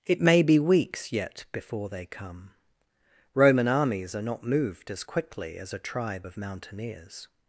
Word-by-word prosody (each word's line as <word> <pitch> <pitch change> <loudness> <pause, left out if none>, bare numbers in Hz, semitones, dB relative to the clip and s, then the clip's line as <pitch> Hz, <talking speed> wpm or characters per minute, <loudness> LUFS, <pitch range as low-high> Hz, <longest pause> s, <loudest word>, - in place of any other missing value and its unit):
It 180 -1 +1
may 170 0 +7
be 155 -1 +6
weeks 175 +4 +1
yet - - -6
before 105 -3 -8
they 90 -2 -10
come. 90 +1 -15 0.8
Roman 135 -3 +6
armies 120 -9 0
are 105 - -5
not 115 +1 -7
moved 130 - -3
as - - -8
quickly 80 - -7
as 95 -1 -12
a - - -8
tribe 100 -7 -7
of 90 +2 -14
mountaineers." 100 -1 -12
110 Hz, 160 wpm, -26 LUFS, 95-140 Hz, 0.8 s, may